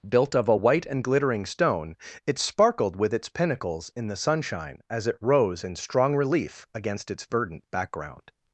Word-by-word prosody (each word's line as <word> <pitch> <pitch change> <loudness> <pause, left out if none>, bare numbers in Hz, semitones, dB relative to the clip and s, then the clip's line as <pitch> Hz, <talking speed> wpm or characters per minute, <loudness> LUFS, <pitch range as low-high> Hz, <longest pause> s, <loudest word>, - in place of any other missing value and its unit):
Built 125 +5 +4
of 120 - +3
a - - +8
white 120 - +4
and 135 -2 -3
glittering 130 -5 +2
stone, 80 -3 0 0.3
it - - -1
sparkled 210 - +3
with 105 +2 +1
its 115 - -2
pinnacles 90 - -3
in 120 -3 -6
the 100 - -6
sunshine 155 +5 -2
as 115 0 -5
it 115 - -1
rose 110 -8 +3
in 90 -2 -8
strong 130 - +2
relief 140 -1 0
against 105 -2 -6
its - - -7
verdant - - -4
background. - - -7
115 Hz, 175 wpm, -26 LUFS, 100-140 Hz, 0.3 s, a